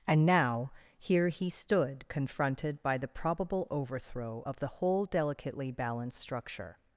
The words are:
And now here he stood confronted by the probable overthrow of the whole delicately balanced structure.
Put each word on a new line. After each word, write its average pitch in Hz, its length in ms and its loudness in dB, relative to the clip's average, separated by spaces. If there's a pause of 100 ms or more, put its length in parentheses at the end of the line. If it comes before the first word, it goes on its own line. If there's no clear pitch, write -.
And 156 180 8
now 135 460 4 (260)
here 175 320 2
he 180 200 -4
stood 139 600 0
confronted 143 720 -2
by 131 160 0
the 131 100 -4
probable 175 600 -2
overthrow 127 720 -6
of 131 140 -6
the 139 100 -4
whole 185 380 0
delicately 143 680 -2
balanced 120 460 -4
structure. 101 600 -10 (180)